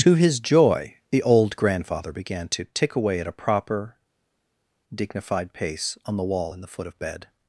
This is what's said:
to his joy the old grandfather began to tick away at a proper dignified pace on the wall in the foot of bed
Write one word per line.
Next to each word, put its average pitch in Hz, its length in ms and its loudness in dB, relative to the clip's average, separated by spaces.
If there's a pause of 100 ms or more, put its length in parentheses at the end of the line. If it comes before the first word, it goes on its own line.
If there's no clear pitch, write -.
to 180 140 6
his 160 240 4
joy 113 560 4 (160)
the 135 100 2
old 113 340 4
grandfather 87 560 -2
began 90 380 -8
to - 240 -6
tick - 220 -2
away 101 240 0
at 85 80 -6
a 85 40 -6
proper 104 680 -4 (1000)
dignified 98 560 -4
pace - 540 -8
on 107 100 -4
the 98 60 -2
wall 90 320 -4
in 90 80 -14
the 92 80 -16
foot - 180 -12
of 87 140 -14
bed 80 280 -10 (220)